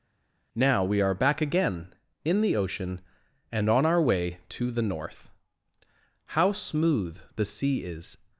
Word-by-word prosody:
Now 125 -4 +3
we 100 +2 +1
are 95 -1 +3
back 135 +11 +2
again 145 - -1 0.3
in 180 +6 +2
the 215 - +2
ocean 95 -2 -3 0.5
and 110 -1 +1
on 125 +6 +4
our 170 +2 +4
way 90 - 0
to 120 0 -3
the 120 -1 -2
north. 95 -8 -5 1.0
How 180 +6 +2
smooth 155 - 0 0.2
the 105 - +1
sea 130 +6 0
is 85 -2 -9
110 Hz, 145 wpm, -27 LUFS, 95-150 Hz, 1.0 s, on